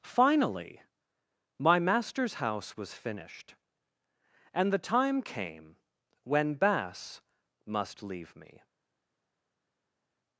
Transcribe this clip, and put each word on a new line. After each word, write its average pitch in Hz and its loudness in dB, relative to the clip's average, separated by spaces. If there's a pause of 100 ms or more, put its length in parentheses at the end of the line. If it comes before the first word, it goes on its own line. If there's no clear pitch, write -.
Finally 240 2 (760)
my 165 6
master's 220 0
house 107 -4
was 101 -8
finished, - -10 (960)
and 190 2
the 196 2
time 269 0
came 80 -8 (460)
when 147 2
Bass 139 -2 (420)
must 104 -4
leave 92 -10
me. 80 -20 (1800)